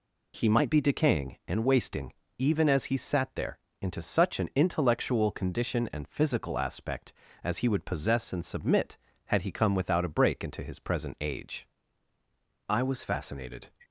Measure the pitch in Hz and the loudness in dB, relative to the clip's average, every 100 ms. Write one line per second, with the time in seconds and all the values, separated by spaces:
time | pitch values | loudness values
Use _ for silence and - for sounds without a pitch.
0 | _ _ _ - 113 110 143 151 147 143 | _ _ _ 0 4 4 4 4 2 2
1 | 156 82 67 - - 98 117 135 - 78 | 2 2 -2 -10 -4 0 4 2 2 -6
2 | 65 _ _ - 131 156 156 139 - 135 | -8 _ _ -2 0 2 4 2 2 -2
3 | - 143 131 - 58 - _ _ 95 85 | 0 0 0 -4 -6 -8 _ _ -6 -4
4 | 82 - 175 - 92 131 165 - 131 117 | -2 2 2 0 -2 2 2 4 2 0
5 | - 120 107 - 92 90 123 120 120 76 | 0 2 2 0 -2 0 -2 -2 -2 -4
6 | 73 - 147 127 - 64 65 - - 65 | -8 -2 0 0 -2 -2 -2 -4 -8 -8
7 | - _ - - 87 85 123 101 - 80 | -10 _ -20 -6 -4 0 2 0 0 -2
8 | 87 117 - 90 - 85 95 202 - - | 0 0 0 -4 -4 -4 0 0 0 -12
9 | _ _ - 104 92 - 107 98 90 87 | _ _ -2 -2 -2 0 2 2 2 0
10 | 87 - 85 71 78 - 73 73 - 85 | 0 2 2 2 -6 -6 -8 -10 -4 -2
11 | 73 - 76 62 50 - _ _ _ _ | -2 -4 -6 -6 -10 -14 _ _ _ _
12 | _ _ _ _ _ _ - 107 131 131 | _ _ _ _ _ _ -2 0 0 -4
13 | - 98 - 69 64 60 - _ - | -4 -4 -4 -8 -10 -12 -16 _ -20